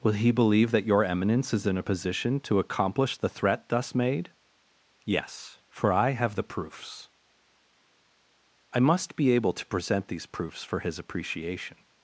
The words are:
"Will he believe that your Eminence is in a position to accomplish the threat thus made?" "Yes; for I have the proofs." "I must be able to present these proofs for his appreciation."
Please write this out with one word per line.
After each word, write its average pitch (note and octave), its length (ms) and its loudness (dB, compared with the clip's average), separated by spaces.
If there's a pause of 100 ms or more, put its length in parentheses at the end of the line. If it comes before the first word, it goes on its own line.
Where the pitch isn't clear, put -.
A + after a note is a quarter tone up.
"Will G#2+ 100 4
he A2 180 4
believe A2+ 400 4
that A2 160 2
your G#2 160 4
Eminence G#2+ 500 0
is G#2 140 -2
in F#2+ 100 0
a F#2 60 -2
position G2+ 600 -2
to G2+ 180 2
accomplish G2 580 -2
the G2+ 100 -2
threat - 400 0
thus - 260 -2
made?" C3+ 380 -2 (720)
"Yes; - 640 -6
for - 240 0
I A2 200 2
have A2+ 260 -2
the - 80 -4
proofs." - 680 -12 (1600)
"I B2+ 60 0
must D3+ 380 2
be C#3 120 2
able A2+ 240 4
to - 140 -10
present G2 400 -2
these E2+ 180 -8
proofs - 380 -8
for - 160 -6
his E2 200 -4
appreciation." E2 800 -8 (260)